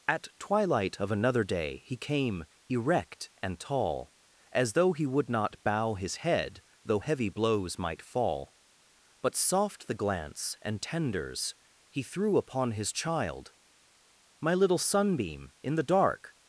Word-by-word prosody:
At - - +1
twilight 200 - +2
of 100 +2 -2
another 115 +2 +3
day 65 -8 -3
he 130 - -6
came 125 - -1 0.2
erect 125 -3 0
and 90 -3 -5
tall, - - -2 0.4
As 125 -4 +2
though 185 +2 +6
he 160 -3 -1
would 140 0 +1
not 110 -3 0
bow 110 +1 +1
his 95 -4 -4
head - - 0 0.2
though 105 -2 +2
heavy 125 -4 -1
blows 105 -5 0
might - - -4
fall, 70 0 -2 0.7
But - - 0
soft 195 +2 +3
the 120 - -1
glance 100 -9 -2
and 105 -1 -5
tenders, 115 - -2 0.3
he 140 - -4
threw 200 - +1
upon 130 -2 0
his 105 -2 -1
child, 165 -2 -2 0.9
"My 165 +4 +2
little 180 -1 +5
Sunbeam 110 - +1
in 140 +5 -2
the 160 - +2
dark!" 190 +2 +3
120 Hz, 145 wpm, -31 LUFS, 100-160 Hz, 0.9 s, though